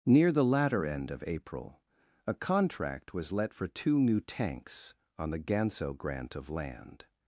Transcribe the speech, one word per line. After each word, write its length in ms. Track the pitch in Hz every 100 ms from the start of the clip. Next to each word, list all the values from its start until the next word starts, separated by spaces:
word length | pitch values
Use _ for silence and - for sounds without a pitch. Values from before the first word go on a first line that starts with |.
Near 260 | - 139 175
the 120 | 151
latter 400 | 127 139 143 110
end 280 | 76 71 67
of 120 | 69 -
April, 520 | 80 - 65 58 - _ _ _ _
a 80 | -
contract 800 | - - 190 190 - 73 67 -
was 200 | 90 80
let 200 | 101 107
for 140 | - 92
two 320 | - 151 147
new 220 | 127 107
tanks 720 | - - 104 64 - - - _ _ -
on 140 | 78
the 80 | 80
Ganso 580 | 78 104 110 - 73 69
grant 400 | 76 67 65 71
of 120 | 67
land. 560 | 80 71 58 50 - - _